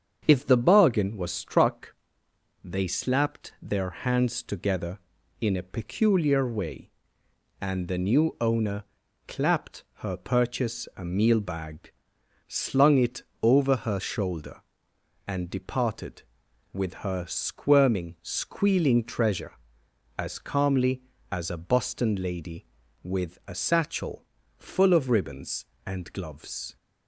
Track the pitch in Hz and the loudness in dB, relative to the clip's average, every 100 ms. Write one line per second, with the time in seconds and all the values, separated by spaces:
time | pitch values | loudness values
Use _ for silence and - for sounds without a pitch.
0 | _ _ - 139 - 123 127 208 156 113 | _ _ 4 4 6 4 6 6 6 4
1 | 98 107 87 - - 170 123 - - _ | -2 -2 -6 -6 -2 2 2 0 -20 _
2 | _ _ _ _ _ _ 92 95 95 - | _ _ _ _ _ _ -6 -2 -2 -2
3 | - 131 147 - - _ 113 101 92 - | -2 0 -2 -4 -20 _ -4 -2 -2 -4
4 | 127 123 123 - - 98 101 95 87 95 | 0 2 0 -2 -8 -4 -2 -2 -4 -8
5 | _ _ _ _ 107 92 90 120 - - | _ _ _ _ 0 0 -2 -8 -8 0
6 | 220 190 151 139 127 110 82 67 - _ | 2 4 2 2 0 -2 -4 -6 -16 _
7 | _ _ _ _ _ _ 98 95 90 90 | _ _ _ _ _ _ -4 -2 -2 -2
8 | 95 131 160 - 117 117 107 101 - _ | 2 2 2 0 0 0 0 -4 -8 _
9 | _ _ - - 151 165 - - _ _ | _ _ -14 -2 0 0 -4 -20 _ _
10 | 107 90 - 123 120 - 123 - - - | -6 -6 0 0 0 -2 -4 -6 -12 -8
11 | 87 92 110 113 95 82 78 80 - _ | -4 2 4 2 0 -6 -8 -12 -18 _
12 | _ _ _ _ _ - - 135 147 139 | _ _ _ _ _ -10 -2 4 6 6
13 | 123 - _ _ 117 135 135 131 120 101 | 2 -2 _ _ 4 4 4 0 0 -2
14 | - - 92 85 73 - _ _ _ _ | -2 -2 -2 -2 -8 -14 _ _ _ _
15 | _ _ - 92 90 92 - 135 120 - | _ _ -6 -4 -4 -6 -4 -2 -2 -2
16 | 76 - _ _ _ _ _ 95 95 - | -12 -12 _ _ _ _ _ -4 -4 -4
17 | 98 92 85 - - - - 143 135 101 | -4 -4 -4 -8 -8 -6 4 4 6 2
18 | 85 - - - - - 202 190 156 120 | -4 -12 -10 -8 -10 0 2 4 4 2
19 | 113 - 113 92 80 _ _ _ _ _ | 0 0 0 0 -6 _ _ _ _ _
20 | _ - 87 - - 143 143 135 127 127 | _ -8 -6 -8 -4 0 2 2 2 -2
21 | _ _ _ 92 87 85 87 123 - - | _ _ _ -6 -4 -8 0 0 0 -2
22 | 113 101 92 87 82 82 _ _ _ _ | 0 0 -2 -4 -6 -10 _ _ _ _
23 | 92 92 87 - - 90 - 170 156 - | -4 -2 -2 -6 -12 -8 0 0 0 -6
24 | 82 - _ _ _ _ - - 196 175 | -8 -8 _ _ _ _ -8 2 4 4
25 | 131 113 82 67 71 - - _ - 95 | 4 0 0 -10 -10 -12 -14 _ -8 -8
26 | 87 - 82 71 - - - - _ _ | -6 -8 -8 -10 -14 -12 -14 -18 _ _